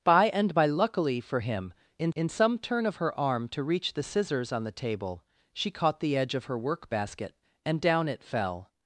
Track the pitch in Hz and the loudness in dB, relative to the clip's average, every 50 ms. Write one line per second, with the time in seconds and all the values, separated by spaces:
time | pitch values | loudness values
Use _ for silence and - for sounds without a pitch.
0 | _ 180 170 175 208 226 - 196 214 190 156 165 156 147 147 160 214 226 - 196 | _ 8 8 8 6 6 4 2 0 2 4 4 4 4 4 2 0 0 2 0
1 | 165 143 127 120 - - 139 123 101 123 113 95 92 90 - _ _ _ _ - | 0 0 0 -2 -4 -2 -4 -2 0 0 -2 -2 -4 -8 -12 _ _ _ _ -4
2 | 160 170 160 160 165 160 - - 220 226 240 226 - - 240 240 226 214 - - | -4 -4 -2 -2 -4 -4 2 2 2 2 2 -2 -4 -4 -4 -2 -2 -2 -2 -2
3 | 175 151 - - 143 135 127 117 120 117 - 151 135 147 170 185 - - - 151 | -4 -4 -2 0 0 0 0 -2 -4 -4 -6 -6 -2 -2 -2 -2 -2 -4 -6 -6
4 | 139 - - 202 208 - 156 127 123 - 127 117 113 110 - - 127 117 107 98 | -6 -2 -2 -2 -2 0 -2 -4 -2 -4 -4 -4 -4 -6 -8 -6 -4 -4 -4 -4
5 | 101 92 90 90 _ _ _ _ _ _ _ - - 208 - - 170 156 156 _ | -4 -8 -8 -10 _ _ _ _ _ _ _ -6 -6 -6 -2 2 2 2 2 _
6 | - 151 139 135 131 123 - 131 - - 131 117 113 139 165 - - - 117 107 | -2 0 0 0 0 0 -2 -6 -4 -4 -6 -4 -2 -4 -4 -4 -4 -4 -4 -2
7 | 104 104 - - 107 87 _ _ _ _ _ _ _ 156 160 156 180 170 165 165 | -2 -4 -6 -10 -12 -12 _ _ _ _ _ _ _ -2 -2 2 2 2 2 2
8 | 160 156 123 - - - - 117 101 92 90 87 98 _ _ _ _ | 0 -2 -4 -6 -8 -4 -2 -2 0 -2 -4 -6 -10 _ _ _ _